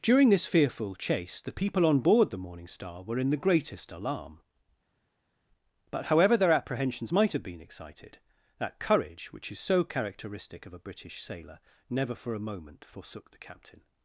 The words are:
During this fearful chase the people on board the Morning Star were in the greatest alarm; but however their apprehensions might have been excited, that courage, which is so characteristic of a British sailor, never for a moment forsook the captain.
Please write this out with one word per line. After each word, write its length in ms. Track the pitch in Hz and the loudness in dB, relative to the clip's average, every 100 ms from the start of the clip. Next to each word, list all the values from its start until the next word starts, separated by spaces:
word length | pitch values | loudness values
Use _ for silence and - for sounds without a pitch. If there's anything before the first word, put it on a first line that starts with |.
During 280 | - 262 262 | 6 6 8
this 160 | 196 | 6
fearful 500 | - 170 139 - 104 | 4 4 4 2 -8
chase 460 | 95 - 131 85 - | -6 -2 -2 -2 -10
the 100 | - | -10
people 340 | - 196 190 | -4 -2 2
on 140 | 165 143 | 4 4
board 320 | 139 233 208 | 6 6 4
the 60 | 95 | 0
Morning 320 | 90 87 87 | -8 -12 -14
Star 340 | - 90 87 | -12 -12 -10
were 160 | 95 120 | -4 0
in 120 | 131 | 0
the 140 | 143 | 2
greatest 460 | 185 170 - - - | 4 2 0 -12 -12
alarm; 500 | 87 110 135 73 80 _ _ _ _ _ _ _ _ _ _ _ _ _ _ _ | -8 -6 -6 -10 -18 _ _ _ _ _ _ _ _ _ _ _ _ _ _ _
but 160 | - 123 | -8 2
however 280 | 160 196 | 4 4
their 160 | 226 185 | 4 4
apprehensions 640 | 156 - 123 135 - 113 | 2 0 -4 -2 -4 0
might 220 | 180 214 | 2 2
have 100 | 123 | 0
been 180 | 92 85 | -6 -12
excited, 560 | 76 - 78 - - - _ _ _ _ | -16 -14 -16 -16 -20 -20 _ _ _ _
that 220 | 113 _ | -8 _
courage, 520 | - 208 80 85 - | 2 2 2 -10 -14
which 200 | - - | -12 -12
is 80 | 107 | -10
so 240 | - 185 | 2 2
characteristic 840 | 175 143 104 - 107 101 - 85 - | 2 -2 -4 -6 -10 -10 -12 -14 -14
of 80 | |
a 60 | 87 | -14
British 420 | 98 - 85 - | -12 -12 -14 -14
sailor, 380 | - 92 78 78 _ _ _ | -10 -12 -12 -18 _ _ _
never 280 | 123 131 117 | -2 -2 -4
for 180 | 120 | -4
a 140 | 110 107 | -4 -4
moment 360 | 98 76 76 | -6 -10 -18
forsook 460 | - 98 - 107 _ | -18 -16 -14 -16 _
the 80 | _ | _
captain. 460 | - 90 - - _ _ | -20 -18 -20 -20 _ _